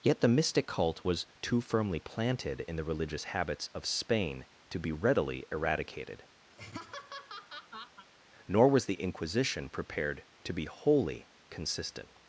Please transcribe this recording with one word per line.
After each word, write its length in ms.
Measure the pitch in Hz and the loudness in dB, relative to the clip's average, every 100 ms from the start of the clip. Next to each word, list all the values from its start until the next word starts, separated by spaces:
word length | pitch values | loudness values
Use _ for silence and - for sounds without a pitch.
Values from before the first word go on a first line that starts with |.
Yet 200 | - - | 4 6
the 60 | 123 | 6
mystic 400 | 123 160 - | 6 4 2
cult 380 | - - 85 82 | 0 2 2 2
was 240 | 90 87 - - | 0 0 -2 -10
too 180 | - 120 | 0 0
firmly 400 | - 113 107 80 | 2 0 2 -2
planted 640 | - - 117 127 - 65 - | -4 -2 0 0 -4 -6 -4
in 100 | 80 | -4
the 60 | |
religious 420 | 78 78 80 76 | -2 -2 -2 -4
habits 440 | - 92 82 73 - | -4 -2 -2 -4 -6
of 100 | - | -8
Spain 600 | - - - 113 85 65 - - - | -4 -4 0 0 0 -4 -12 -20 -8
to 80 | 87 | -4
be 120 | 82 | -4
readily 540 | 78 110 135 71 64 - | 0 2 4 2 -4 -6
eradicated, 720 | 78 78 76 76 - - 52 - - - - - 320 359 539 - 539 - 415 - 302 - 220 240 - - - - - - | -2 0 0 -2 -8 -12 -12 -16 -20 -20 -18 -14 -14 -12 -14 -12 -16 -14 -18 -16 -18 -14 -16 -16 -20 -20 -20 -20 -20 0
nor 220 | 98 135 | 6 8
was 160 | 139 | 6
the 160 | - 95 | 2 -2
Inquisition 680 | 92 - 82 110 131 - 69 | -4 -4 -2 0 0 -2 -6
prepared 540 | - - - 73 69 - - | -8 -6 -4 -4 -4 -12 -14
to 100 | - | -6
be 120 | 87 | -4
wholly 600 | 80 - 147 147 85 58 - - - | -6 -2 4 4 2 -4 -12 -20 -16
consistent. 600 | - 78 - - - - - | -8 -6 -6 -8 -10 -16 -20